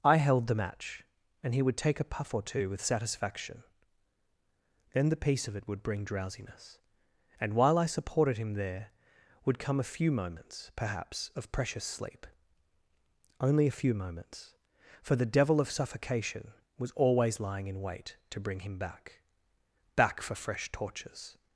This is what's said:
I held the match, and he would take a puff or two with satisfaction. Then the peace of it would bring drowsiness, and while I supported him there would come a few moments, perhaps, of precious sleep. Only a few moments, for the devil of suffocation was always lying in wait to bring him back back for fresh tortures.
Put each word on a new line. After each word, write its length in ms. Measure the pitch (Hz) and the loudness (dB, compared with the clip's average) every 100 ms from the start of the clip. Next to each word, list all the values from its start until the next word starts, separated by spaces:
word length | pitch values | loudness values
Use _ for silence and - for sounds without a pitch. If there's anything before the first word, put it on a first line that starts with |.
I 120 | 143 | 8
held 320 | 160 143 131 117 | 6 6 4 4
the 80 | |
match, 480 | 110 92 - - - - _ _ _ | 0 0 -6 -14 -14 -18 _ _ _
and 100 | 127 | -2
he 80 | 123 | 2
would 160 | 131 117 | 2 2
take 220 | 151 147 | 0 0
a 60 | |
puff 280 | 147 - 147 | -4 -4 -4
or 80 | 110 | -4
two 300 | 101 107 98 | -2 -2 -2
with 120 | 98 | -2
satisfaction. 800 | - 117 110 - 101 - - - _ _ _ _ _ _ _ _ _ _ _ _ _ | -2 0 -2 -4 -6 -6 -12 -14 _ _ _ _ _ _ _ _ _ _ _ _ _
Then 160 | 127 151 | 2 2
the 120 | 156 | 2
peace 260 | 147 135 - | 2 0 -2
of 80 | |
it 120 | 101 101 | -6 -6
would 160 | 101 | -4
bring 200 | 110 104 | -2 -4
drowsiness, 760 | 101 101 92 - 98 - - - _ _ _ _ _ - | -4 -4 -6 -10 -16 -18 -20 -20 _ _ _ _ _ -6
and 140 | 107 | 0
while 240 | 110 131 170 | 6 6 6
I 80 | |
supported 520 | 165 - - 160 147 113 | 2 -2 0 2 4 2
him 180 | 110 | -2
there 340 | 101 95 95 107 _ _ _ _ _ | -2 -4 -6 -10 _ _ _ _ _
would 140 | - 127 | -2 -2
come 200 | - 139 | 0 -2
a 160 | - | -2
few 160 | - 165 | 0 0
moments, 600 | 127 90 82 - - - | 0 -4 -8 -14 -16 -14
perhaps, 540 | - 110 95 - - - | -6 -4 -4 -8 -10 -10
of 160 | - - | -10 -6
precious 340 | - 120 - | -4 -4 -6
sleep. 400 | - - - - - _ _ _ _ _ _ _ _ _ _ _ | -8 -8 -10 -12 -20 _ _ _ _ _ _ _ _ _ _ _
Only 280 | 131 147 147 | 4 6 4
a 100 | - | 2
few 160 | 135 | 0
moments, 640 | 107 92 85 - - - _ _ _ - - | 0 -4 -8 -12 -16 -18 _ _ _ -20 -20
for 120 | - | -2
the 100 | 131 | 0
devil 360 | 120 139 143 156 | 4 4 6 4
of 80 | 135 | 2
suffocation 840 | - 135 120 - 123 - 110 107 - _ - | -2 -4 -6 -4 -2 -2 -8 -14 -20 _ -8
was 120 | 123 | -6
always 480 | - 131 123 117 107 | 2 4 6 4 0
lying 280 | 101 98 98 | -4 -4 -6
in 120 | 95 | -6
wait 380 | 98 85 - - _ | -6 -8 -12 -18 _
to 80 | 104 | -8
bring 220 | 104 95 | -6 -6
him 180 | 98 95 | -8 -6
back 400 | 92 - - - _ _ _ _ _ _ _ | -8 -8 -20 -20 _ _ _ _ _ _ _
back 260 | - 110 - | 4 4 2
for 120 | - | -8
fresh 380 | 104 - 98 - | -6 -4 -6 -8
tortures. 680 | - 101 - - - - - _ | -6 -8 -8 -14 -16 -18 -18 _